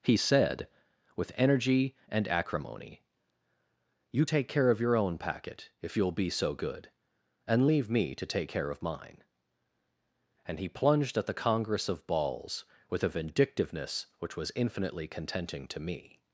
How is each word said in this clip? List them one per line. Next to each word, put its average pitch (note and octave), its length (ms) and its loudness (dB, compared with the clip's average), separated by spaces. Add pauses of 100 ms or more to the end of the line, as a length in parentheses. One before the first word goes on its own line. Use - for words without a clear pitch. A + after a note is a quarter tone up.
He A#2 160 6
said, F#2 500 2 (480)
with E2+ 200 -4
energy C3 600 4 (140)
and G#2+ 180 0
acrimony: D2+ 720 -4 (1080)
"You C#3 140 2
take D3+ 260 0
care B2+ 220 6
of A2 100 2
your A#2+ 160 4
own F2+ 220 2
packet, - 520 -8 (120)
if E2+ 140 -4
you'll F#2 160 4
be F2 180 0
so D2 240 -2
good, D#2 360 -6 (560)
and A#2 200 4
leave C#3+ 240 4
me G2+ 260 2
to - 120 -8
take E2 220 -2
care D2 220 -2
of D2 120 -6
mine." - 420 -6 (1200)
And D#2+ 140 -6
he F#2 100 -6
plunged D3 480 2
at G#2 80 0
the G2+ 80 -4
congress A2 560 0
of E2+ 160 -4
balls C#2+ 600 -2 (240)
with - 140 0
a F#2+ 60 0
vindictiveness - 1000 -2 (120)
which - 180 -8
was D#2 180 -6
infinitely F#2+ 520 -4
contenting D#2 600 -8
to - 100 -10
me. E2 400 -10 (140)